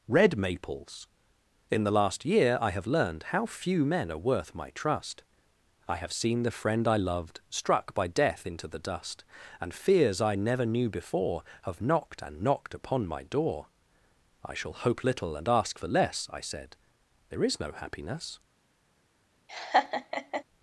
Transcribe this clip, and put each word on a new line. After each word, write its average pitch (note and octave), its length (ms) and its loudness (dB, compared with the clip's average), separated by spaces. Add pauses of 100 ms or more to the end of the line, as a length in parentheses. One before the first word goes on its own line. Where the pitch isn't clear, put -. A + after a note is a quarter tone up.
Red E3 300 6
Maples F2+ 680 -6 (600)
In A2 140 2
the G2+ 80 4
last G2+ 340 2
year D3 340 4
I A2 120 2
have F#2+ 160 -4
learned A2 440 0
How E3+ 140 0
few F3 400 0
men C#3 260 0
are D#2 60 -4
worth G#2 380 -2
my D2 160 -8
trust; - 500 -4 (680)
I F2 100 -2
have E2 140 -8
seen A#2+ 300 0
the A#2 80 0
friend A2+ 380 0
I A2 100 6
loved F2 440 -2 (100)
Struck - 420 0
by F#2+ 140 0
death C3 400 2
into E2+ 200 -8
the D#2 120 -10
dust, - 440 -8 (380)
And F2 140 -8
fears D3 440 4
I G#2+ 140 4
never A#2 320 2
knew A#2 240 2
before A2 540 -4 (200)
Have F2+ 180 -8
knocked D3 420 -2
and D2+ 180 -10
knocked B2+ 320 0
upon B2+ 320 -2
my D2 180 -6
door A#2+ 440 -2 (760)
"I - 120 -10
shall - 180 -8
hope - 300 0
little F#2 320 0
and D#2 120 -4
ask A#2 300 4
for D#2+ 100 -8
less," D3 440 0
I C2+ 100 -10
said, - 360 -12 (520)
"There A#2+ 140 -2
is B3+ 160 -2
no D2+ 120 -6
happiness." - 680 -10 (2250)